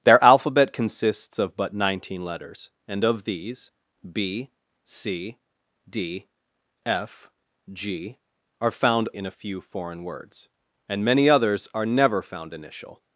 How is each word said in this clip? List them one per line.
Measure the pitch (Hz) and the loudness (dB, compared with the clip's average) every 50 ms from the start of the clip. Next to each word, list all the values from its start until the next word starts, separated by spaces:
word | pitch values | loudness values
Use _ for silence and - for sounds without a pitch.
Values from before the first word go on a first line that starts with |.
| _ | _
Their | 120 113 - 123 | 8 8 10 10
alphabet | 123 117 113 - 151 135 143 139 135 - | 8 8 8 6 0 4 4 2 2 2
consists | - 117 107 - - 117 110 104 - - - - | -4 -4 -2 -2 0 0 0 0 -2 -12 -10 -4
of | - 101 90 _ | -4 -4 -4 _
but | - 98 - 101 | -6 -6 -6 -2
nineteen | 104 101 98 95 92 - - 95 90 90 | 0 0 0 0 -2 -8 -10 -10 -8 -8
letters, | 87 85 76 73 82 85 - - - _ _ _ | -8 -8 -10 -12 -14 -16 -18 -18 -20 _ _ _
and | - 101 101 110 | -8 -2 0 2
of | 117 117 107 95 | 0 0 0 -4
these, | 117 98 82 87 107 131 - - - _ _ _ _ _ _ - 90 | -8 -8 -6 -8 -12 -12 -12 -16 -20 _ _ _ _ _ _ -20 -10
b, | 82 110 101 92 95 113 131 - _ _ _ _ _ _ _ | -6 -4 -4 -4 -4 -6 -8 -12 _ _ _ _ _ _ _
c, | - - - - 110 92 85 90 107 120 _ _ _ _ _ _ _ _ _ _ | -18 -16 -10 -6 -6 -6 -6 -8 -10 -14 _ _ _ _ _ _ _ _ _ _
d, | - 92 113 92 82 87 95 - _ _ _ _ _ _ _ _ _ _ _ _ | -10 -6 -6 -6 -6 -8 -10 -12 _ _ _ _ _ _ _ _ _ _ _ _
f, | 120 104 90 104 - - - - _ _ _ _ _ _ _ _ - | -4 -4 -4 -4 -8 -14 -20 -20 _ _ _ _ _ _ _ _ -16
g, | 95 92 98 104 95 82 85 107 123 _ _ _ _ _ _ _ _ _ | -12 -8 -6 -6 -6 -6 -8 -12 -14 _ _ _ _ _ _ _ _ _
are | 117 117 | -2 -2
found | - - - 123 117 113 113 - - | 0 2 2 4 4 2 0 -2 -4
in | 101 98 | -8 -8
a | 95 | -8
few | - _ - 104 95 92 | -10 _ -10 -8 -8 -8
foreign | - _ - 98 87 87 85 85 | -10 _ -8 -8 -8 -6 -8 -8
words, | 87 87 80 67 - 101 - - - _ _ _ _ _ _ _ _ | -10 -10 -10 -12 -14 -16 -18 -20 -20 _ _ _ _ _ _ _ _
and | - 101 101 | -6 -4 0
many | 104 120 127 139 139 147 | 2 2 4 4 6 6
others | 147 135 117 107 101 95 - - | 6 6 4 2 0 -2 -4 -6
are | - 110 107 | -6 -4 -2
never | 113 120 135 139 127 107 95 | 0 2 4 4 4 2 0
found | 85 - - 82 80 80 | -4 -6 -12 -12 -10 -10
initial. | 82 78 78 73 - - - - - _ _ _ _ | -12 -14 -14 -14 -16 -16 -16 -18 -18 _ _ _ _